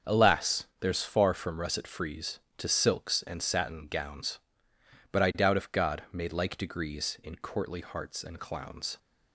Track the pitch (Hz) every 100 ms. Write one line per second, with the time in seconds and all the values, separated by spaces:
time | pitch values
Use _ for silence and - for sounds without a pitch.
0 | - 110 107 80 - - - _ 92 90
1 | - 104 98 87 90 82 85 - - -
2 | 82 76 - - _ - - - 117 -
3 | - - - 85 - 90 78 80 73 80
4 | 73 71 - - _ _ _ _ _ -
5 | _ 98 92 - 98 98 - 95 85 73
6 | - 90 85 82 92 - 90 87 78 76
7 | - - 76 80 - 107 - 87 - -
8 | - - 78 80 - 76 - - - -
9 | _ _ _